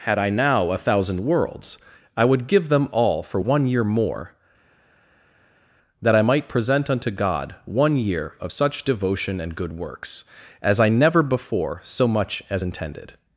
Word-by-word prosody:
Had 105 -2 +1
I 100 0 +1
now 125 -5 +2
a 95 - -2
thousand 95 +1 0
worlds, - - -2 0.4
I 115 - +5
would 125 -1 +2
give 190 -3 +3
them 140 -2 +3
all 115 +1 +2
for 100 - -5
one 135 +7 +2
year 125 -2 +1
more, 110 +1 -2 1.7
that 115 -1 +4
I 110 - +7
might 130 +6 +2
present 135 +4 0
unto 125 -2 -1
God 100 - -3
one 145 - +2
year 100 -10 -3
of - - -7
such 145 0 -1
devotion 95 -5 -2
and 80 0 -8
good 85 -2 -6
works, 85 +2 -7 0.4
as 100 +2 +3
I 110 - +6
never 155 +9 +5
before 130 -5 -2
so 125 - 0
much 105 -2 -1
as 95 -2 -3
intended. 90 -1 -9
115 Hz, 165 wpm, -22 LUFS, 100-135 Hz, 1.7 s, I